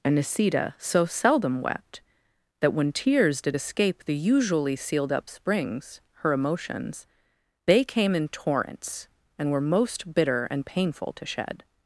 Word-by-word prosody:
And 140 +1 +3
Nisida 150 +3 +1
so 175 -2 +2
seldom 170 - +2
wept, - - -6 0.6
that 150 - +3
when 145 -2 +1
tears 165 - +3
did 145 +1 -1
escape 185 +6 -1
the 150 - -1
usually 165 - +2
sealed 140 +1 -2
up - - -3
springs - - -4 0.2
her 155 - +2
emotions, 145 +5 -4 0.6
they 250 - +8
came 220 -6 +1
in 155 -2 -1
torrents, - - -4 0.3
and 145 0 -1
were 140 -1 +1
most 175 - 0
bitter 135 -7 +2
and 140 -1 -4
painful 180 -5 -3
to - - -14
shed. - - -6
155 Hz, 145 wpm, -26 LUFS, 140-190 Hz, 0.6 s, they